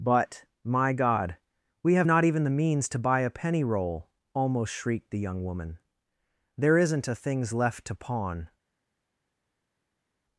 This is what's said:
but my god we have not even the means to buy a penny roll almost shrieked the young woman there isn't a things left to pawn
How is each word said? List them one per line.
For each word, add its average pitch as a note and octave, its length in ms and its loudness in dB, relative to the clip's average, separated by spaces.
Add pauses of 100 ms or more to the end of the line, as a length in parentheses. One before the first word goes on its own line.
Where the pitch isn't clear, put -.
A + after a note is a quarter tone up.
but B2 420 0 (180)
my C3 300 0
god A2+ 440 0 (460)
we F3 100 4
have F3+ 160 4
not E3 180 4
even D#3+ 200 2
the C#3 80 0
means D3 380 2
to B2+ 100 -4
buy C3 220 2
a B2 100 0
penny E3+ 320 -2
roll F#2 480 -4 (240)
almost B2+ 360 0
shrieked - 380 -6
the G#2 100 -6
young F#2 240 -4
woman F2 360 -8 (760)
there D3+ 220 4
isn't D#3+ 300 2
a B2 80 -2
things C3 360 -4
left A#2 360 -2
to F#2+ 80 -6
pawn F2+ 560 -6 (1900)